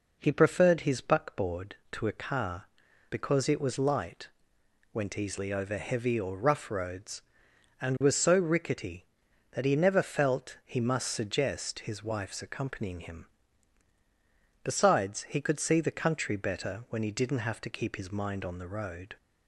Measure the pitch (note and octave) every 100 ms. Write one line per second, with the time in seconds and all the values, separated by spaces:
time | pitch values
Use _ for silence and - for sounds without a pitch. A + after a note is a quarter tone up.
0 | _ _ D#3 C#3 D#3 - F3+ E3 D3+ B2+
1 | - D#3 - - F#2 E2+ G2+ - _ -
2 | G#2+ - - C3+ F#2+ F2 - _ _ _
3 | _ A#2 - C#3+ B2+ D3 C3+ B2+ C#3 C3+
4 | E2+ - - _ _ _ _ _ _ A2+
5 | G2+ - G2+ F2+ G2 G2 G2 G#2 - B2+
6 | B2 A#2 F#2 F#2+ B2+ D3 - G2+ F2+ F#2
7 | - - _ _ _ _ _ _ B2+ C3
8 | C#3 - - F#3 E3 E3 - B2+ G2 F2
9 | _ _ _ _ _ - C3+ C#3+ F#3 F#3+
10 | - - C#3 B2+ - - _ B2+ A#2 B2+
11 | - - G#2 - C3+ E2+ - - - G2+
12 | G#2+ G#2+ F#2+ - - - C3+ - G2+ F2
13 | - E2 - _ _ _ _ _ _ _
14 | _ _ _ _ _ _ - - G3+ D3
15 | G2 G#2 - D3 - D3+ - E3 D3+ -
16 | D#3+ D#3 - G#2 G#2 F2+ G#2 F#2+ B2 A2+
17 | G#2+ G2+ B2 C#3 A2 A2 A#2 - A2+ -
18 | F#2 G2+ G2+ G2 F#2+ F2 F2+ G#2+ G2+ F2
19 | F#2 - _ _